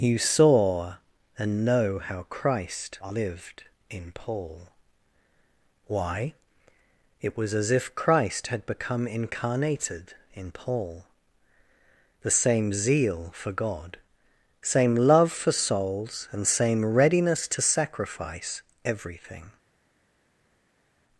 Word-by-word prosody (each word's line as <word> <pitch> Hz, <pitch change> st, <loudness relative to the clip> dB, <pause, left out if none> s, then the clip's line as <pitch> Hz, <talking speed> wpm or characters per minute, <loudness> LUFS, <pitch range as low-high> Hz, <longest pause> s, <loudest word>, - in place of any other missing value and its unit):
You 120 Hz, -1 st, +3 dB
saw 95 Hz, -, +5 dB, 0.4 s
and 105 Hz, 0 st, -2 dB
know 115 Hz, -5 st, +2 dB
how 90 Hz, -3 st, -9 dB
Christ 90 Hz, -, -4 dB
lived 95 Hz, -4 st, -7 dB, 0.3 s
in 85 Hz, -2 st, -12 dB
Paul. 90 Hz, -5 st, -10 dB, 1.1 s
Why, 105 Hz, -, -4 dB, 0.9 s
it -, -, -5 dB
was 110 Hz, -2 st, -3 dB
as 105 Hz, 0 st, 0 dB
if 130 Hz, 0 st, +1 dB
Christ 160 Hz, -3 st, +2 dB
had 120 Hz, -5 st, -6 dB
become 120 Hz, 0 st, -4 dB
incarnated 120 Hz, -, -4 dB, 0.2 s
in 95 Hz, -3 st, -13 dB
Paul. 95 Hz, -5 st, -7 dB, 1.2 s
The -, -, -2 dB
same 110 Hz, -4 st, +4 dB
zeal 100 Hz, -, +1 dB
for 105 Hz, -, -8 dB
God, 90 Hz, -5 st, -6 dB, 0.6 s
same 125 Hz, -3 st, +3 dB
love 155 Hz, +7 st, +7 dB
for 160 Hz, -, 0 dB
souls, 100 Hz, -1 st, -2 dB
and 100 Hz, -1 st, -4 dB
same 115 Hz, -2 st, +3 dB
readiness 155 Hz, +8 st, +4 dB
to -, -, -1 dB
sacrifice -, -, -1 dB, 0.2 s
everything. 85 Hz, -8 st, -8 dB
110 Hz, 100 wpm, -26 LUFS, 95-125 Hz, 1.2 s, love